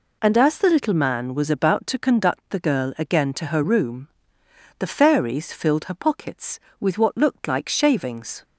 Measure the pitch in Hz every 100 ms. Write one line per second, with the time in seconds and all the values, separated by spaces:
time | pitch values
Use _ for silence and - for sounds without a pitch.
0 | _ _ 214 220 285 - 381 330 - 170
1 | 135 120 123 131 147 - - 208 - 247
2 | - 240 180 - _ 180 160 135 131 -
3 | 160 165 139 135 147 156 151 226 123 123
4 | 139 _ _ _ _ _ - _ 180 -
5 | 294 277 120 131 - - 160 156 - 180
6 | 311 - - - - - _ _ 196 190
7 | 226 - 285 - - 135 - - 294 233
8 | 127 117 120 - _